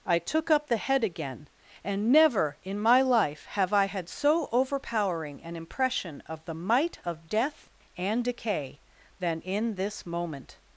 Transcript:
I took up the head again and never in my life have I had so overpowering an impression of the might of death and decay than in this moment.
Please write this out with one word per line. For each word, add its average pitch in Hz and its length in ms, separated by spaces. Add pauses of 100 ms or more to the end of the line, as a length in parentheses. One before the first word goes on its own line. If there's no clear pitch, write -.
I 170 120
took 311 320
up 294 180
the 226 140
head 269 220
again 151 440 (360)
and 208 280
never 247 520
in 196 160
my 233 220
life 220 440
have 190 300
I 202 120
had 185 240
so 302 440
overpowering 208 920
an 170 120
impression 165 720
of 156 180
the 165 80
might 226 500
of 160 240
death - 420 (260)
and 208 280
decay 175 560 (400)
than 165 220
in 208 320
this 196 320
moment. 170 540 (160)